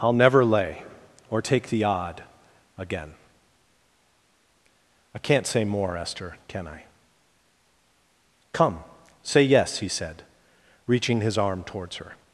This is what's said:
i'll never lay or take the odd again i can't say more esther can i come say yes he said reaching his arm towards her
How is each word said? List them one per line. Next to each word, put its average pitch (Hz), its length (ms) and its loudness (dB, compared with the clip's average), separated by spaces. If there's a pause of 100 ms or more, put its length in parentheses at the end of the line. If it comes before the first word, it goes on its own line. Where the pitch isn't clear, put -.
i'll 117 120 2
never 127 300 6
lay 104 380 2 (480)
or 110 140 -2
take 127 260 -2
the 110 160 -2
odd 90 400 -4 (540)
again 90 340 -10 (2000)
i - 60 -14
can't 143 260 2
say 113 200 0
more 101 320 -2
esther 85 400 -10 (100)
can 92 200 -10
i 76 180 -16 (1700)
come 107 260 0 (440)
say - 200 4
yes 131 360 4
he 98 100 -6
said 80 340 -8 (640)
reaching 120 320 2
his 107 180 -2
arm 95 260 -2
towards 90 340 -12
her - 180 -16 (180)